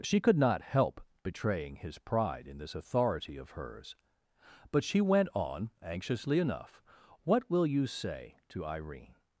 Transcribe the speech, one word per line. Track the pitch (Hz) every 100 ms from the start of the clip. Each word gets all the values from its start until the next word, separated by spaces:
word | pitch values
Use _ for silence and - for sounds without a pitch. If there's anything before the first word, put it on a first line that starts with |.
She | - 202
could | 233 175
not | 131 90
help | - 135 98 - - _
betraying | 95 - 110 92 71 69
his | 82 -
pride | - 113 104 67 69
in | 69
this | 73
authority | 82 - 127 120 80 - 69
of | 67
hers, | - 64 53 - - _ _ _ _ - - -
but | 147
she | - 202
went | 196 196 196
on | 101 69 73 113 _
anxiously | 85 87 - 120 139 151
enough, | 165 69 - - _ - - -
"What | 156 233 -
will | 175
you | 160 143 131
say | - 101 69 60 _ _
to | 90
Irene? | 78 80 78 67 - - _ _